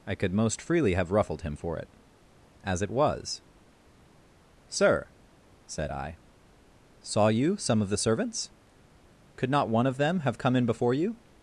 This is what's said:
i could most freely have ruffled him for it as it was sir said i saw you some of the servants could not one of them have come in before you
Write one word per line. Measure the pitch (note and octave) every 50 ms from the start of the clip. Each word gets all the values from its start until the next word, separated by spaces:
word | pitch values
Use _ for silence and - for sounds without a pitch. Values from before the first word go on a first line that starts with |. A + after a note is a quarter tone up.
| -
i | - F#2+
could | - - F#2 F2+
most | G#2 A#2 A2 - -
freely | - - E3 F3 D3 G2+ E2+
have | F#2 F#2 E2
ruffled | G2 G#2+ G2+ - D#2+ D2 -
him | D#2+ D2
for | - - E2+ D#2
it | - - - - - - - - _ - - - - - - - - -
as | G2 F#2 E2+
it | G2+ F#2
was | G2 B2+ D3 B2+ D2 - - - - - - - - - - - - _ _ - - - - - - - - - - - - - - - _
sir | - - - G3 F#3+ A2 C#2 - - - - - - - - - - - - -
said | - - - D2+ C#2
i | C#2+ C#2 C#2 D#2 E2 - - - - - - - - - - - - - - - - -
saw | - - - A2 G#2 A2
you | A2 A2+ C3 E3 G#3
some | G3+ - - A#2 A2
of | G#2 F#2+
the | G2+
servants | - - A2+ A2+ C#3 A#3 A#3+ - - - - - - - - _ - - - - - - - - - - - -
could | - - B2
not | C#3+ C#3+ A#2 G2+
one | A2 A2+ B2
of | C3+ B2+
them | C3+ C#3+ D3+ F3+ F#3
have | C#3 C3+ G#2+
come | - - B2+ B2
in | B2+ B2
before | A2+ A2 - B2+ A#2+ B2+
you | C#3+ E3+ A3+ A3+ - - - - -